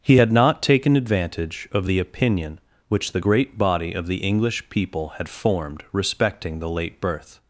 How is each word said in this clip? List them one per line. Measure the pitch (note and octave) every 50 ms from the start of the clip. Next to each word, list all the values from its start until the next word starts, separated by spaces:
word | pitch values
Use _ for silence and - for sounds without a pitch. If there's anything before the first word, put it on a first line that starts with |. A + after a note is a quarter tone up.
He | _ - C3+
had | B2 A#2 A2
not | A2+ A#2 B2 D3 D#3 -
taken | - - C#3 C3 C3+ D3 C#3+
advantage | C#3 B2 A2 G#2+ F#2 F2 E2+ - - E2+ D#2+ - - - -
of | - G#2 F#2
the | F#2+ F#2+ F2+
opinion | F2 - - - C3 A#2+ G#2 F2+ D#2+ D2+ D#2 - _ _ _ _ _ _
which | G#2+ G2 - -
the | -
great | F#2 E2 G2+ G#2 A#2+ C#3 C3+ -
body | A2 G#2 F#2+ F2+ E2+ E2 E2+ -
of | F#2 E2+
the | E2+ F#2
English | F#2 F#2 G2 G2+ G#2+ A2+ A#2 A2+ - - _
people | - G#2+ F#2 - - E2 D#2 D2 -
had | - E2+ -
formed | - - - A2+ G2 E2+ D#2 D2 D2 D2 - _
respecting | - G2 F#2 - - _ A2 G#2 - - - E2+ D#2+ D#2+
the | E2 E2
late | E2+ E2+ E2+ E2+ - _
birth. | - F2+ E2 D#2 - - - _ _